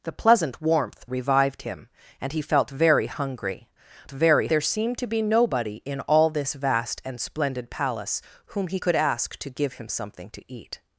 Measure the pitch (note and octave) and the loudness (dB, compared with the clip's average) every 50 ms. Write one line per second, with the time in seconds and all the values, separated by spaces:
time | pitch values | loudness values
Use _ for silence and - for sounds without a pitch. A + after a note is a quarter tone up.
0 | _ E3 D3 - - A3 A#3 G3+ E3+ C3+ A#2+ - D#3 D#3+ E3 D#3 B2+ G2+ - _ | _ -10 -10 0 6 6 6 6 4 -4 -4 -2 0 2 4 4 2 0 -6 _
1 | - - B2+ B2+ B2 C#3 C3+ C3+ C#3 C#3 C3 - - A#2 F#2+ D2+ G#2+ _ _ _ | -10 -6 -6 -4 0 2 4 4 4 2 -2 -6 -8 -8 -8 -8 -12 _ _ _
2 | - - _ _ - C3+ D3 D#3+ C#3+ - D#3+ C#3+ A#2+ - C3+ C3+ E3 E3 D3+ B2+ | -20 -20 _ _ -8 -4 -4 -4 -2 2 2 2 2 2 0 2 4 6 6 4
3 | A2 A2+ - - C#3 C3+ C3 A2 - G2 F#2 - - _ _ _ _ _ - - | 2 -2 -4 -4 -4 -4 -4 -4 -6 -6 -6 -6 -14 _ _ _ _ _ -20 -20
4 | - - C#3 C3+ D#3 E3 D3+ C3 A2 A#2+ D#3+ D3+ D3 - - G#3+ A3 A#3 B3 - | -18 -14 -2 2 4 6 6 4 4 2 2 2 2 0 -2 -2 -2 -2 -2 -4
5 | B3+ G#3 A3+ A3 A3 G#3 A3 A3+ A#3+ F#3 C#3+ B2 A2+ A2 G#2 - _ C#3 C#3 C#3 | -4 -2 -2 -2 0 2 4 4 4 4 2 -2 -2 -4 -6 -8 _ -8 -6 -6
6 | - - D3+ D#3 D#3+ D#3+ D3+ D3+ C#3 - - C#3 C#3 C3+ B2 A2+ A#2 - - - | 0 4 4 4 4 4 2 -2 -4 -4 -6 -2 0 0 0 0 -2 -4 -10 -8
7 | - C3 B2+ A#2+ - - _ D3+ D3 C#3 C3 B2+ A#2+ _ - - D3 C3 A#2+ A2 | -8 -10 -8 -8 -10 -8 _ -2 -2 -2 -2 -6 -8 _ -6 -4 -2 -2 -2 -4
8 | G2+ - - - - - - - _ _ - G#3 F#3+ E3 F3+ F#3 - F3+ E3 D3 | -6 -6 -8 -8 -10 -14 -20 -20 _ _ -4 -4 -4 -2 -4 -2 0 0 2 2
9 | D#3 D3 B2 A#2 - - - - - C#3 B2+ - C#3+ C3+ - - A#2 - - - | 2 0 0 -2 -6 -8 -10 -12 -12 -12 -4 -2 -2 -2 -2 -10 -12 -10 -8 -8
10 | G#2+ G#2 _ - F2+ G#2 - - - _ B2+ A2+ D#2+ _ - - _ _ _ | -8 -8 _ -14 -16 -14 -14 -18 -14 _ -14 -14 -12 _ -16 -18 _ _ _